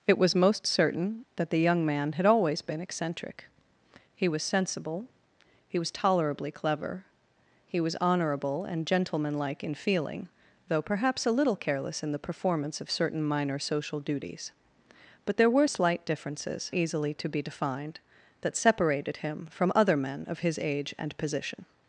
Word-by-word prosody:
It 200 - +7
was 185 -2 +5
most 195 +2 +5
certain 190 - +2
that 170 -2 -2
the 165 - +3
young 170 0 +4
man 145 0 0
had 185 +5 -1
always 195 -8 +5
been 165 -1 -6
eccentric. 170 -2 -6 0.7
He 190 - +1
was 155 -2 -1
sensible, 185 -1 -1 0.6
he 180 - -1
was 170 0 -2
tolerably 155 -7 +1
clever, 155 +5 -3 0.6
he 180 - -2
was 165 0 0
honorable 150 -6 +1
and 160 -3 -4
gentlemanlike 150 -5 -1
in 150 - -4
feeling, 180 +2 -2 0.4
though 160 -2 +2
perhaps 225 - 0
a 235 - +4
little 255 -1 +3
careless 145 -6 -3
in 155 -1 -3
the 145 - -3
performance 160 -4 -2
of - - -8
certain 160 -2 0
minor 145 -2 -1
social 150 0 -2
duties; 145 -1 -6 0.7
but 205 - -3
there 230 0 +7
were 285 +4 +6
slight 175 -8 +1
differences, 150 -2 -5
easily 160 -4 0
to 165 - -5
be 150 -1 -2
defined, 145 +1 -5 0.4
that - - -1
separated 175 - +3
him 155 +2 -6
from 180 0 +1
other 205 -6 +6
men 135 0 -4
of 170 - -6
his 170 -2 0
age 145 0 -2
and 155 -2 -6
position. 150 -3 -4
165 Hz, 160 wpm, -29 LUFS, 150-185 Hz, 0.7 s, It